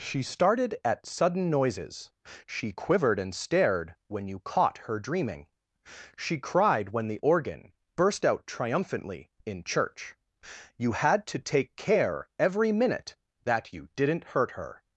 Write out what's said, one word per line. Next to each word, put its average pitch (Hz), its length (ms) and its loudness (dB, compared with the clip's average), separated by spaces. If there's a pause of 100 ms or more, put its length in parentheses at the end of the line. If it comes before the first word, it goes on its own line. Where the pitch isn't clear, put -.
She 135 200 -4
started 220 600 0
at 113 220 0
sudden 175 460 0
noises; 127 580 -2 (380)
she - 240 -6
quivered 135 480 2
and 95 160 -6
stared 95 580 0 (140)
when 101 200 -8
you 95 120 -10
caught - 400 0
her 110 200 -6
dreaming; 107 500 -4 (680)
she 165 220 -4
cried 143 500 2
when 110 180 -2
the 107 120 -6
organ 123 520 0 (260)
burst 196 260 2
out 123 220 2
triumphantly 117 840 -4 (140)
in 92 180 -6
church. - 540 -4 (640)
You 117 160 0
had 185 320 2
to - 120 -8
take 135 380 -2
care 113 540 0 (100)
every 208 320 2
minute 214 460 0 (260)
that 113 320 -2
you 71 220 -12
didn't 147 300 0
hurt - 260 0
her. 71 320 -12 (140)